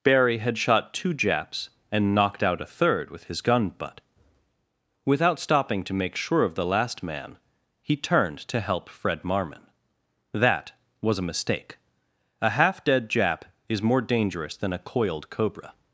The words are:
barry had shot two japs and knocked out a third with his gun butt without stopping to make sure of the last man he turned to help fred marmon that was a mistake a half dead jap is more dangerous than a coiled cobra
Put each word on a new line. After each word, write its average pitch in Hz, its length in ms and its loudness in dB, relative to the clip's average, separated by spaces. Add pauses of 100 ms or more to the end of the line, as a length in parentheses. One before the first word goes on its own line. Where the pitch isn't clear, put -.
barry 127 360 4
had 117 180 -2
shot 110 360 0
two 180 200 -4
japs 90 560 -2 (220)
and 101 240 2
knocked 101 260 2
out 90 200 0
a 78 40 -6
third 101 460 -2
with - 140 -16
his - 160 -8
gun 120 280 2
butt - 320 -12 (1040)
without 160 340 2
stopping 127 440 0
to - 100 -4
make 95 220 -2
sure 160 280 2
of 85 120 0
the 90 100 0
last 104 380 0
man 73 340 -8 (440)
he 147 140 0
turned 104 520 0
to 120 120 -2
help 92 300 -4
fred 87 340 -4
marmon 90 420 -4 (680)
that 104 420 0 (280)
was 107 160 0
a 90 100 -2
mistake - 500 -6 (640)
a 113 80 2
half 156 340 0
dead 131 260 2
jap 90 340 0 (240)
is 104 140 -2
more 123 200 2
dangerous 98 540 -2
than 98 160 -4
a 87 80 -6
coiled 90 500 -4
cobra - 440 -4 (200)